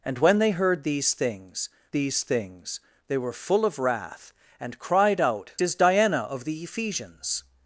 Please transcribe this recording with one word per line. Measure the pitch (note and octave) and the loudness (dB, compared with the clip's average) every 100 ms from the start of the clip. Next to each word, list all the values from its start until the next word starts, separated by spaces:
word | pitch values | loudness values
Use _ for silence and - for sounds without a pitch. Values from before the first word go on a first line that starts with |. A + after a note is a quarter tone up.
And | C#3 B2 | -6 2
when | D#3+ G#3 | 4 4
they | A3 | 2
heard | F3 F#3+ E3+ | 2 0 0
these | D3+ C#3+ - | -2 -2 -2
things | - B2+ G2 F#2+ F2 - _ _ | -2 -4 -4 -12 -10 -10 _ _
these | D3 C#3 - | -4 -2 -4
things | - B2 F#2+ F2+ - - _ _ _ | -2 -2 -2 -14 -14 -14 _ _ _
they | C#3 | -4
were | B2 | -4
full | - - G3+ A3 | -8 0 2 2
of | D3 | 0
wrath, | B2+ A2+ E2+ - - _ _ _ | 0 0 -6 -14 -20 _ _ _
and | B2 - | -12 -12
cried | - F#3 G#3 F#3 | 2 4 4 4
out, | C#3+ G#2+ - - | 2 0 -8 -4
is | F3 | -4
Diana | - F3+ F#3+ G#3+ D3+ A2+ | 4 4 6 4 2 -2
of | C3+ | -6
the | B2 D#3 | -6 -8
Ephesians. | E3+ - A3 F3+ G2 E2 - - _ _ | -8 -6 -6 -6 -10 -12 -8 -8 _ _